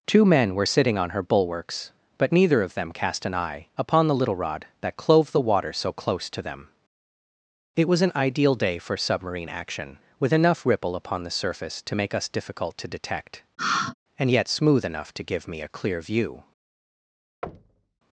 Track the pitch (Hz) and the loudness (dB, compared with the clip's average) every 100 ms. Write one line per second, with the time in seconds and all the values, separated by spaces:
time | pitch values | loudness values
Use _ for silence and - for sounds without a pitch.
0 | - 208 208 151 110 95 98 - 131 101 | 6 6 8 6 4 0 2 4 2 2
1 | 90 98 90 107 90 85 - - - _ | -2 -4 2 2 2 -4 -10 -14 -14 _
2 | _ _ 131 170 190 131 92 - 85 - | _ _ 2 4 6 4 2 -4 -8 -4
3 | 95 - 101 92 85 73 - - 131 160 | -4 -4 -4 -4 -4 -8 -12 -8 0 2
4 | 160 131 120 90 82 78 - _ 95 - | 4 2 0 -2 -4 -6 -12 _ -8 -4
5 | - 160 151 151 113 98 78 - 95 - | 6 6 6 0 2 0 0 -6 -6 -4
6 | - 92 - - 87 69 - _ _ _ | -4 -4 -4 -10 -10 -12 -16 _ _ _
7 | _ _ _ _ _ _ _ - 160 175 | _ _ _ _ _ _ _ -2 2 2
8 | - 143 135 127 143 120 98 87 - 101 | 2 2 0 4 2 4 0 -2 -4 -4
9 | - 95 90 90 82 85 85 - 71 69 | -2 -2 -2 -8 -8 -10 -10 -10 -12 -16
10 | _ _ 135 160 170 165 127 104 90 90 | _ _ 0 4 4 2 2 0 0 -6
11 | - 92 87 - 95 85 82 - - 104 | -6 -6 -6 -6 -6 -6 -10 -10 -6 -4
12 | 101 104 - 107 - - 87 - 87 85 | -2 -4 -4 -8 -8 -8 -8 -8 -12 -10
13 | - 82 - - _ - - - 123 - | -6 -8 -8 -20 _ -6 -2 -2 -4 -8
14 | _ - 131 120 98 - 151 135 95 78 | _ -4 2 2 0 0 4 4 0 -6
15 | 78 - 90 87 - 80 76 - 113 85 | -10 -12 -6 -6 -6 -10 -10 -6 -4 -4
16 | 80 110 92 64 _ _ _ _ _ _ | -2 -2 -2 -8 _ _ _ _ _ _
17 | _ _ _ _ - - _ _ _ _ | _ _ _ _ -14 -14 _ _ _ _
18 | _ | _